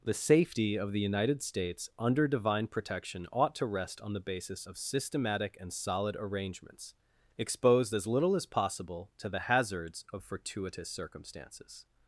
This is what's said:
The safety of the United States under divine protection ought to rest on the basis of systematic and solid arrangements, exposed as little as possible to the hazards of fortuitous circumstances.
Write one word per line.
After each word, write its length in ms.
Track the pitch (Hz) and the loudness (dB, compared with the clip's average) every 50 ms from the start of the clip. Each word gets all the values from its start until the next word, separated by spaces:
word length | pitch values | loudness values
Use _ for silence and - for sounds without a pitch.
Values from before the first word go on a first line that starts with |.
| - | 0
The 100 | 113 104 | -2 -2
safety 600 | - - - 151 160 175 - - 113 110 104 104 | -2 6 6 6 6 6 4 2 0 2 2 2
of 160 | 101 101 101 101 | 0 -2 0 0
the 60 | 104 | 2
United 440 | 101 98 98 101 107 127 147 135 - | 2 2 2 2 2 2 2 0 -4
States 440 | - - 104 90 87 85 - - - _ - | -4 -2 -2 -2 -2 -4 -6 -10 -12 _ 0
under 280 | 113 123 127 143 151 | 2 4 6 6 4
divine 380 | 143 139 123 101 110 104 107 110 | 4 2 2 4 2 2 2 0
protection 640 | 107 - 113 101 - 101 90 - - - 92 87 - | 0 -2 -4 -2 -2 -6 -4 -6 -8 -8 -8 -8 -2
ought 220 | - 123 143 151 - | 2 2 2 2 2
to 120 | - 139 | -2 -2
rest 340 | 113 101 95 92 - - - | 0 0 -2 -2 -4 -8 -8
on 120 | 104 104 101 | -6 -4 -4
the 60 | 98 | -4
basis 460 | 92 - 92 90 - - 95 - - | -2 -4 -6 -6 -6 -8 -8 -10 -10
of 140 | 98 90 | -12 -12
systematic 800 | - - - - 139 - - - 147 123 107 104 101 104 - - - | -10 -6 -2 -2 -2 -2 0 -2 0 2 2 2 0 0 -2 -4 -10
and 140 | 92 87 - | -10 -10 -8
solid 420 | - - 101 90 95 101 107 95 | -6 -2 0 0 2 0 0 -2
arrangements, 800 | - 107 98 101 98 98 95 90 - - - - - - - - _ _ _ _ _ _ _ _ | -4 -4 -2 -2 -2 -2 -4 -6 -8 -14 -18 -16 -16 -18 -18 -18 _ _ _ _ _ _ _ _
exposed 560 | - 110 - - - - 123 123 127 123 104 113 | -6 -6 -6 -4 4 8 8 8 8 6 2 0
as 140 | 107 87 | -2 0
little 300 | 110 117 135 160 185 196 | 2 2 2 4 4 2
as 80 | 175 - | 0 -2
possible 680 | _ - 117 98 92 - - 92 87 87 85 87 - _ | _ 0 0 0 0 -2 -6 -10 -10 -10 -10 -12 -14 _
to 120 | - - 104 | -10 -8 -6
the 120 | 90 92 | -4 -4
hazards 640 | - - 120 131 127 101 101 87 82 82 82 - - - - | 2 4 4 4 4 2 -4 -6 -6 -8 -12 -14 -14 -10 -12
of 100 | 98 - | -12 -8
fortuitous 680 | - 98 95 _ - - 107 95 95 - - 82 - | -8 -10 -10 _ -8 -6 -4 -6 -4 -6 -8 -10 -8
circumstances. 960 | - - 90 90 - 90 - - - 82 69 - - - - - - - - _ _ _ _ | -8 -8 -8 -8 -10 -14 -14 -12 -14 -14 -14 -14 -16 -20 -18 -18 -18 -20 -20 _ _ _ _